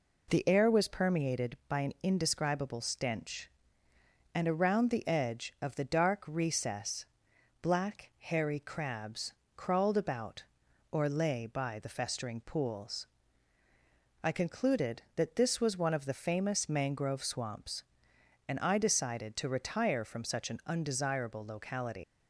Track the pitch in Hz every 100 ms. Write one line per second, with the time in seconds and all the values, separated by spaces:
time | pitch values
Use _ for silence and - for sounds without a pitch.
0 | _ _ - 165 - 190 226 220 185 -
1 | 185 175 135 123 123 - _ 143 139 -
2 | 185 190 160 - 151 143 135 117 - -
3 | 127 107 - - - _ _ _ _ _
4 | _ _ _ 170 170 160 185 208 240 226
5 | - 160 123 117 - _ 139 - 135 160
6 | 180 202 - 156 165 - 123 101 104 -
7 | - _ _ _ _ _ 165 175 196 -
8 | - _ - 165 151 147 - - 143 113
9 | 107 110 - _ _ - - 185 202 208
10 | 170 123 107 - - _ _ _ _ 156
11 | 147 147 160 123 113 139 127 107 113 -
12 | 120 - 127 113 - 160 127 104 110 -
13 | - _ _ _ _ _ _ _ _ _
14 | _ _ 160 156 170 - 262 262 123 120
15 | _ - 160 - 247 - 226 185 165 156
16 | 139 131 - 175 196 202 - 147 139 143
17 | 139 135 - - 113 104 - - _ _
18 | _ _ _ _ - 139 165 208 208 -
19 | 127 117 110 - 135 127 - 214 226 131
20 | 110 117 113 120 - 117 - 165 147 127
21 | 139 135 117 110 107 107 - 131 120 98
22 | - _